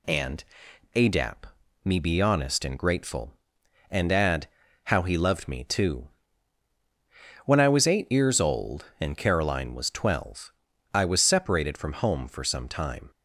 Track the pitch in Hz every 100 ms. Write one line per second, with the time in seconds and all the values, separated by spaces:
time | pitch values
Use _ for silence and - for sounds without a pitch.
0 | - 76 65 71 - - - - _ 117
1 | 117 90 58 - - _ _ _ 95 92
2 | 82 85 101 92 67 - 69 65 90 87
3 | - 69 58 _ _ _ _ _ _ 95
4 | 87 95 98 82 - _ _ _ - 98
5 | 90 85 90 92 - 64 62 - 95 64
6 | 65 _ _ _ _ _ _ _ _ _
7 | _ - - - - 143 143 143 156 202
8 | - 131 135 123 78 60 50 60 - _
9 | 78 71 104 85 76 67 64 60 65 -
10 | 110 76 - - - _ _ _ _ 101
11 | 90 92 - 185 - 87 73 71 80 71
12 | 113 76 64 - 65 65 62 - 73 62
13 | - _